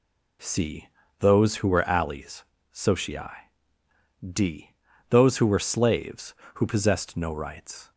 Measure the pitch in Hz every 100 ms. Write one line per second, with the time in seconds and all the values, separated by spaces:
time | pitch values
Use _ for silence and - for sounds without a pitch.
0 | _ _ _ _ - - 78 78 - _
1 | _ _ 101 101 107 - 101 90 - 87
2 | 73 71 - - _ _ _ - - 92
3 | - 73 - - _ _ _ _ _ _
4 | _ _ 92 90 92 76 - _ _ _
5 | _ 120 131 123 113 98 - 113 117 92
6 | - - - - - - 110 110 101 92
7 | - 87 82 78 73 73 - - -